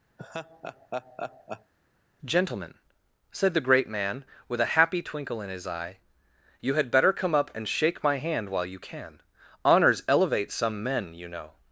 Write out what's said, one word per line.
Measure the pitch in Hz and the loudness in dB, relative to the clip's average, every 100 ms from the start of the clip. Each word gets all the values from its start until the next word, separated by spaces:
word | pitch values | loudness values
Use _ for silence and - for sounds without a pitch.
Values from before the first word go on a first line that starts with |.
| _ - - 165 156 - - - - 127 - - 117 - - - _ _ _ _ _ _ | _ -18 -12 -12 -12 -14 -16 -16 -10 -10 -8 -12 -12 -12 -14 -14 _ _ _ _ _ _
"Gentlemen," | 127 160 190 113 82 - _ _ _ _ _ | -2 0 0 -6 -10 -16 _ _ _ _ _
said | - 190 | 0 0
the | 165 127 | 2 4
great | 131 - | 4 4
man | 107 98 104 - - _ | -4 -4 -4 -10 -20 _
with | 120 | -2
a | 113 160 | 2 4
happy | 165 180 | 4 2
twinkle | - 151 139 117 | -4 -8 -6 -6
in | 98 | -6
his | 92 92 | -8 -6
eye, | 85 85 101 _ _ _ _ _ _ | -6 -8 -12 _ _ _ _ _ _
"you | 123 | -2
had | 147 127 | 0 2
better | 131 170 | 4 4
come | 190 180 | 2 0
up | 151 143 | 0 0
and | 113 110 | -6 -6
shake | - 160 - | 0 0 0
my | 147 139 | -2 -2
hand | 156 143 101 | -2 -4 -2
while | 92 90 | -2 -2
you | 92 | -8
can: | - 156 87 78 _ _ - - | -12 -12 -14 -18 _ _ -20 -2
honors | 143 175 156 110 - | 4 6 6 4 2
elevate | 143 180 117 101 | 4 4 0 -2
some | - 117 107 | -2 -2 -2
men, | 113 135 90 | -2 -4 -4
you | 82 87 | -10 -10
know." | 85 78 _ _ | -10 -12 _ _